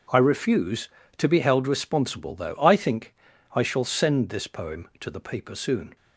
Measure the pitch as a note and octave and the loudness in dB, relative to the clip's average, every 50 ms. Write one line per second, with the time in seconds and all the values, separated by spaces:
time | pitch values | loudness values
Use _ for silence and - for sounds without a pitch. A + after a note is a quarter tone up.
0 | _ - - C3 B2+ C#3+ C#3 - - A3+ A#3 F#3+ F2 F2 G#2+ - - - _ - | _ 4 4 6 6 6 4 2 0 0 2 2 0 -2 -4 -6 -8 -12 _ -20
1 | - _ _ - - E3 E3+ E3+ B2+ D3 C3 C3 C3 C3+ C#3+ - - _ - D3+ | -20 _ _ -2 0 2 2 4 4 4 2 4 2 0 -2 -4 -4 _ -2 -2
2 | B2+ - - - D#2 - G2 F#2 F2 D#2+ - - D3 E3+ G#3 - - D3+ A2+ A2+ | 0 -2 -4 -10 -10 -12 -10 -8 -8 -8 -4 4 4 4 4 6 2 -2 -2 -2
3 | A2+ - _ _ _ _ _ _ _ _ - B2+ A#2+ - - C3+ B2 - - - | -6 -12 _ _ _ _ _ _ _ _ -2 0 0 0 0 -2 -2 -2 -2 0
4 | E3 D#3 D3 C3+ A2+ F#2 - G2+ - - - - F2+ D#2 D#2 E2 E2+ - _ _ | 2 2 4 2 0 0 -4 -8 -8 -8 -10 -10 -8 -8 -8 -10 -12 -18 _ _
5 | - - - G2 _ - - G#2+ - - G2 - - - C3+ G2+ D#2 - - _ | -12 -10 -10 -10 _ -8 -10 -10 -10 -12 -12 -8 -2 -2 -2 -2 -4 -12 -18 _
6 | _ _ _ | _ _ _